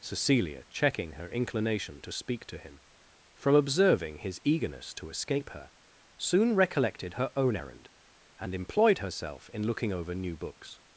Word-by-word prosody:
Cecilia 120 Hz, -, +1 dB
checking 80 Hz, -, 0 dB
her 85 Hz, +5 st, -11 dB
inclination 110 Hz, -, -2 dB
to -, -, -12 dB
speak 120 Hz, -2 st, -5 dB
to -, -, -10 dB
him, -, -, -18 dB, 0.6 s
from 140 Hz, -, +2 dB
observing 145 Hz, -, +5 dB
his 95 Hz, -1 st, -7 dB
eagerness 145 Hz, -, -1 dB
to 80 Hz, -, -10 dB
escape 140 Hz, -, -3 dB
her, 70 Hz, -3 st, -14 dB, 0.5 s
soon 220 Hz, +5 st, +4 dB
recollected 135 Hz, -, +2 dB
her 130 Hz, +2 st, -1 dB
own 130 Hz, -6 st, +2 dB
errand, 70 Hz, -8 st, -11 dB, 0.5 s
and 95 Hz, -, -7 dB
employed 200 Hz, -, +4 dB
herself 95 Hz, -3 st, -7 dB
in 105 Hz, -, -3 dB
looking 115 Hz, -1 st, -1 dB
over 90 Hz, -1 st, -5 dB
new 90 Hz, -2 st, -5 dB
books. -, -, -12 dB
110 Hz, 155 wpm, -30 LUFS, 85-140 Hz, 0.6 s, observing